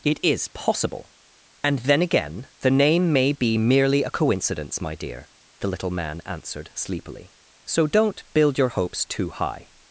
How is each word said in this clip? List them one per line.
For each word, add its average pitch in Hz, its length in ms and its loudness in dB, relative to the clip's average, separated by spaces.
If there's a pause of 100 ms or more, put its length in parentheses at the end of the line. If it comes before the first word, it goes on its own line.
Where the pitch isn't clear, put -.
"It 147 200 0
is 151 240 0
possible, - 640 -4 (520)
and 143 160 0
then 143 220 2
again, 101 460 -2 (140)
the 127 100 4
name 156 420 4
may 139 200 2
be 113 240 0
merely 135 480 4
a - 60 -4
coincidence, 92 720 0
my 80 160 -4
dear," 64 340 -10 (300)
the 101 80 -2
little 92 220 -4
man 82 360 -6
answered 80 480 -10
sleepily, - 580 -8 (340)
"so 160 200 2
don't 208 460 0
build 147 260 4
your 131 120 2
hopes - 380 -2
too - 260 -4
high." - 400 -6 (200)